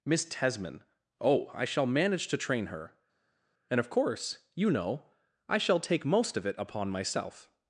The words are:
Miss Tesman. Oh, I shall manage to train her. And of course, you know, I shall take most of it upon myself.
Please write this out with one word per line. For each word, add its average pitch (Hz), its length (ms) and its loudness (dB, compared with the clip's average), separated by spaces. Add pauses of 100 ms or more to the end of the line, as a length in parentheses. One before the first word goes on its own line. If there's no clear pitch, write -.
Miss 160 220 2
Tesman. 104 560 -4 (380)
Oh, - 340 4
I 120 100 -2
shall 135 220 2
manage 160 440 2
to 143 80 0
train 117 300 -2
her. 82 300 -10 (720)
And 120 120 4
of - 100 -4
course, - 540 -2 (100)
you 196 160 2
know, 113 360 -2 (420)
I 214 100 0
shall 180 220 2
take 156 260 0
most 196 320 2
of 90 80 -4
it 98 120 -2
upon 101 320 -4
myself. 95 600 -4 (200)